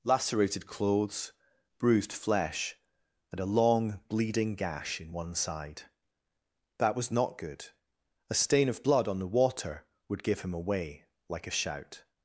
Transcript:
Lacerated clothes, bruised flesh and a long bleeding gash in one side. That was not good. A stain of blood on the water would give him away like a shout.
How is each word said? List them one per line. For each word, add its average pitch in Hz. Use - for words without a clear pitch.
Lacerated 107
clothes, 101
bruised 117
flesh -
and 95
a 95
long 113
bleeding 110
gash 85
in 82
one 85
side. 78
That 110
was 120
not 120
good. 73
A -
stain 139
of -
blood 127
on 98
the 95
water 101
would 101
give 104
him 90
away 85
like 82
a 87
shout. -